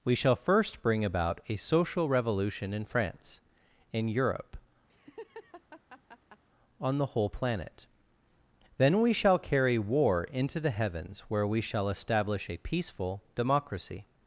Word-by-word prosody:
We 125 - +3
shall 130 0 +5
first 205 - +2
bring 110 -2 +2
about 85 -4 -1
a 110 - -3
social 165 - +1
revolution 105 -5 0
in 105 +1 -4
France, - - -3 0.5
in 115 0 -1
Europe, 125 +4 -1 2.2
on 130 +2 0
the 140 -3 -1
whole 105 -3 +1
planet; 120 -3 -5 0.9
then 155 +12 +6
we 235 0 +5
shall 195 -3 +5
carry 130 -6 +2
war 110 - +2
into 135 +5 -3
the 155 0 +1
heavens, 100 - -5
where 105 -1 0
we 110 +2 0
shall 105 -2 -1
establish 105 0 -1
a 85 - -6
peaceful 100 - -5
democracy. 120 -7 -1
115 Hz, 130 wpm, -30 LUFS, 100-140 Hz, 2.2 s, then